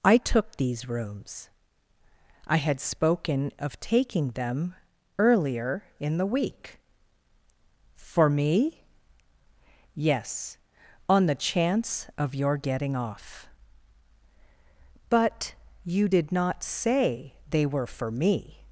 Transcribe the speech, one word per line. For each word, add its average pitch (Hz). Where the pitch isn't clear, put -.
"I 214
took -
these 123
rooms; 107
I -
had 143
spoken 156
of 143
taking 196
them 127
earlier 147
in 151
the 185
week." 226
"For -
me?" 151
"Yes, -
on 190
the 147
chance 180
of 139
your 139
getting 135
off." 113
"But -
you 190
did 170
not 180
say 208
they 151
were 135
for 110
me!" 147